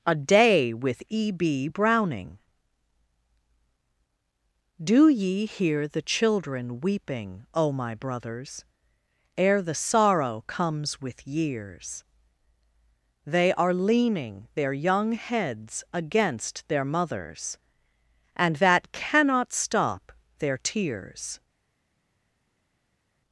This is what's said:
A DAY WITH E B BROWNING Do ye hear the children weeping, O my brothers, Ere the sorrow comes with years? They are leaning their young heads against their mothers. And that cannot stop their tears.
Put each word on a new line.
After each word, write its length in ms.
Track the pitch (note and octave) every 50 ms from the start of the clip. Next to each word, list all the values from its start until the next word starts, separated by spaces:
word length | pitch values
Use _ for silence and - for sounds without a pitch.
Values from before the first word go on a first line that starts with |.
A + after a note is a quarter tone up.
| _
A 120 | E3+ E3
DAY 580 | D3+ C#3 - G3 G#3 A#3+ A#3 G3+ D#3+ B2+ A#2 A2+
WITH 300 | A2+ C3 C#3+ - - - _
E 200 | G#3+ A3 G#3+ G#3+
B 380 | F#3+ D#3+ F3 D#3+ C#3+ C3 C3
BROWNING 720 | C#3+ - - G#3 A3 A3+ A3+ G#3+ F3 B2+ G2 F2 D2+ F2+ - _ _ _ _ _ _ _ _ _ _ _ _ _ _ _ _ _ _ _ _ _ _ _ _ _ _ _ _ _ _ _ _ _ _ _ _ _ _ _ _ _ _ _ _ _ _ _ -
Do 280 | D#3+ D3+ A3 C4+ D#4 D#4+
ye 360 | C#4+ G#3+ F#3+ F#3 F#3 G3 A3
hear 440 | G#3+ - - G3 D#3+ D3+ D3 D3 D3
the 120 | - E3
children 800 | - - - - A3+ A3+ G#3+ G3+ E3 C#3+ C3+ B2+ B2 A#2+ B2 A#2+
weeping, 680 | C#3+ F#3+ G3+ G3 _ - C#3 A#2 G#2 F#2+ F2+ F#2+ A#2+ _ -
O 200 | E3 D#3+ D3 C#3
my 220 | C3+ B2 A#2 A2+
brothers, 680 | A2 - C3 B2 A#2+ - A#2 A2+ A#2+ C3+ - - - - _ _ _ _ _ _ _ _ _ _ _ _ _ _
Ere 240 | - F3+ G3 G3+ G3+
the 140 | F3+ E3 D3
sorrow 680 | - - - - A3+ G#3+ G#3 F#3+ E3 C#3 B2 A2 A2 -
comes 540 | - - - F3+ E3 D#3 D3+ D3 C3 - -
with 260 | C3+ B2+ - - -
years? 800 | C3+ C#3 D#3+ D#3+ D3+ C3 A2 G#2 G2 F2 - - - - - _ _ _ _ _ _ _ _ _ _ _ _ _ _ _ _ _ _ _ _ _ _ _ _ _
They 260 | D3 D3 F3 F3 F#3 -
are 180 | - E3+ F3+ F3+
leaning 760 | F3+ F#3 G3+ A3+ A#3+ A#3+ A#3+ G#3+ E3+ C3 A2 G2 G2 A2+ - _
their 160 | D#3 C#3+ C3+
young 420 | C#3 C#3 D3+ F#3 F#3 G3+ G#3+ A3 A#3
heads 680 | A3 - - A#3+ A3+ F#3+ C#3 A#2 G#2+ A2 A2 - - - _ -
against 760 | F3 E3 D3 - A3 G#3+ F3 B2+ G#2+ - - - - - -
their 160 | D#3 C#3+ C3+
mothers. 720 | C#3 D3+ F3 F3 D3 B2+ G2 E2+ D2+ D#2+ - - - - _ _ _ _ _ _ _ _ _ _ _ _ _ _ _ _
And 180 | - F3 E3+ D#3+
that 380 | C#3 G3 F#3 F3+ F3 - - -
cannot 580 | - - - - D4+ D4+ C#4 C4 B3+ B3 _
stop 600 | - - - - - G#3 D#3+ A#2+ G2 F2+ _ - - _ _ _ _ _
their 200 | D#3 C#3+ C3+ B2+
tears. 840 | _ - - A3 G3 D3+ A#2 F#2+ - - - - - - - - _ _ _ _ _ _ _ _ _ _ _ _ _ _ _ _ _ _ _ _ _ _ _ _ _ _ _ _ _ _ _ _ _ _ _ _ _ _